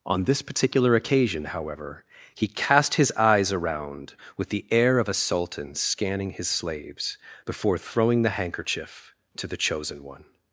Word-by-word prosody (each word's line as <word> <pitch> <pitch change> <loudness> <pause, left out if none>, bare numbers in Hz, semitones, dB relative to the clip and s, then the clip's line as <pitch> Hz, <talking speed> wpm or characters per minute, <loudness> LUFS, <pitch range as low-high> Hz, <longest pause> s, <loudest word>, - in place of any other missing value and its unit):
On 95 0 0
this 135 +6 +1
particular 125 -3 +2
occasion, 115 - +1
however, 75 -1 -9 0.3
he 110 - -2
cast 140 +7 +3
his 145 -5 +4
eyes 105 -3 +4
around 75 -6 -5 0.2
with - - -5
the 105 - -4
air 125 +2 +5
of 120 - +2
a 100 - -2
sultan 85 -6 -2
scanning 95 +3 -1
his 90 -1 -4
slaves 80 -3 -4 0.3
before - - -1
throwing 115 0 +1
the 115 - +3
handkerchief 90 -4 -5 0.2
to - - -5
the - - -8
chosen 75 -2 -2
one. 70 -1 -17
100 Hz, 155 wpm, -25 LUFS, 80-115 Hz, 0.3 s, air